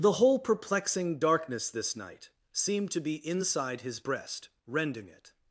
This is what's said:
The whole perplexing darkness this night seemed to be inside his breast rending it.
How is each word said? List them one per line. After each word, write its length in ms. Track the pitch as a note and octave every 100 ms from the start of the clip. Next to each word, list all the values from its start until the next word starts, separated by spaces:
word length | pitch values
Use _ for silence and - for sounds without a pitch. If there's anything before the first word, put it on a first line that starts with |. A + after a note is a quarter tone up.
The 120 | G3
whole 260 | E3+ B3 C4
perplexing 800 | C4 G#3+ - G3 F#3+ F#3 F3 D3
darkness 520 | D#3+ D#3+ D#3+ A#2 -
this 240 | A2+ -
night 360 | A2 F#2 - - _ _
seemed 360 | - - G3+ G3
to 100 | E3+
be 140 | D3+ D#3
inside 680 | D#3 F3+ F#3 D#3 C3 B2
his 180 | B2 A2+
breast 520 | - B2+ - - - _ -
rending 420 | C#3+ D#3 A#2 F#2+
it. 240 | - - _ _